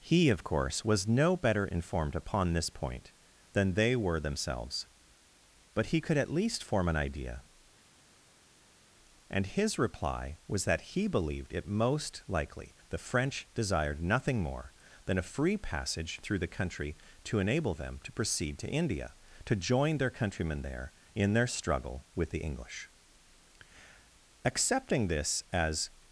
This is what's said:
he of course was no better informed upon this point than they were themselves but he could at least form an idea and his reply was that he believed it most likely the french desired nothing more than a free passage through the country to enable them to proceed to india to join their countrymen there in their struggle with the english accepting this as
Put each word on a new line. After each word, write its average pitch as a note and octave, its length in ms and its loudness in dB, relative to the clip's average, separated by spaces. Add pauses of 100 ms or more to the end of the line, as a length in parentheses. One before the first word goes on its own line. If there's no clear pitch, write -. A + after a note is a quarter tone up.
he E3 260 6
of F#2+ 140 4
course D2 400 0
was G#2+ 240 2
no D3 300 4
better G#2+ 260 2
informed E2 520 -2
upon F2 380 0
this E2 180 0
point B1+ 400 -8 (420)
than F#2+ 220 4
they A2+ 200 4
were F2+ 240 2
themselves C#2 680 -4 (880)
but G#3+ 120 2
he D#3+ 140 2
could D#3 160 2
at C3+ 160 0
least G#3+ 300 0
form F2+ 260 2
an E2 60 4
idea C2+ 480 -4 (1900)
and F#2+ 160 -2
his G3+ 320 -2
reply C#2 600 -2 (100)
was G2+ 160 -2
that - 300 0
he G#3 160 0
believed D2+ 440 -2
it F2 140 -4
most A#2+ 600 0
likely - 460 -4 (160)
the - 80 -4
french - 560 -2
desired D#2 460 0
nothing A2+ 400 2
more C2+ 320 -6 (320)
than F#2 140 2
a - 140 -4
free F#3 240 2
passage - 640 -6
through G2+ 160 0
the F2 80 0
country D#2+ 480 -4 (300)
to G#2+ 160 0
enable A2 340 0
them C2 300 -8
to - 80 -14
proceed D#2+ 460 -2
to - 120 -6
india A2+ 420 -2 (320)
to A2+ 120 2
join C3 400 2
their C3 140 0
countrymen E2 500 -2
there C2 320 -8 (220)
in G2+ 180 4
their A#2 140 4
struggle C2 580 -2 (100)
with E2 180 0
the - 120 -4
english - 480 -8 (1500)
accepting - 640 2
this D#2 460 0
as D#2+ 400 0 (180)